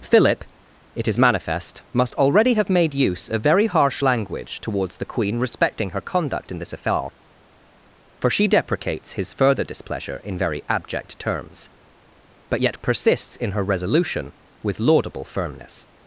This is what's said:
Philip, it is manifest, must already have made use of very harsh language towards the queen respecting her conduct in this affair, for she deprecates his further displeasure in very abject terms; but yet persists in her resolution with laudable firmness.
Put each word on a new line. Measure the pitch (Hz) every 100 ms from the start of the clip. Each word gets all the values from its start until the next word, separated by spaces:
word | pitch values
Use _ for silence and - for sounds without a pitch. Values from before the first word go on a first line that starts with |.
Philip, | - 226 123 113 - - _ _ _
it | - 113
is | 101
manifest, | 127 104 - 82 - - -
must | 120 127
already | - 143 170 233
have | 214 190
made | 185 165
use | 139 120 90 -
of | 110
very | 131 180 220
harsh | 175 139 -
language | 139 123 95 73 60 -
towards | - 101 95 -
the | -
queen | - 101 117
respecting | 123 - 160 - 98
her | 98
conduct | - 180 156 90 -
in | 87
this | 82
affair, | 87 113 90 67 _ _ _ _ _ _ _ _ _ _ _
for | 123
she | - 208
deprecates | 196 - 113 - 80 -
his | - 92
further | - 135 131
displeasure | 82 76 - 67 - 67
in | 101 92
very | 90 76 -
abject | 107 87 80 - -
terms; | 117 82 60 - - _ _ _ _ _ _ _ _
but | -
yet | 123 -
persists | - 120 233 156 - -
in | 110
her | 101
resolution | 95 92 90 147 175 - 71 - _ _
with | 104 98
laudable | 117 156 90 67
firmness. | - - 82 67 60 - - _